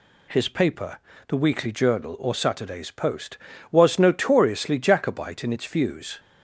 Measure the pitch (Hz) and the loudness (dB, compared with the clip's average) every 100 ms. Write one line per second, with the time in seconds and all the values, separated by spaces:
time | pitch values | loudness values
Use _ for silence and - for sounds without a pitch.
0 | _ _ _ 131 - - 180 - 95 - | _ _ _ -2 -2 0 0 0 -12 -12
1 | _ - - 135 156 - 117 110 127 110 | _ -20 -6 0 0 0 -6 0 2 2
2 | 76 87 127 - 131 - 98 90 78 - | -4 -6 -4 0 -2 -2 -10 -12 -14 -4
3 | 156 76 - - - - - 160 170 - | -4 -4 -14 -18 -20 -20 2 6 6 6
4 | 180 180 - 269 139 98 - 143 156 196 | 4 4 2 4 4 0 -2 0 2 2
5 | - - 80 - 120 117 - 165 113 76 | 2 -6 -10 -8 -6 -6 -4 -2 -2 -4
6 | - - _ _ | -14 -16 _ _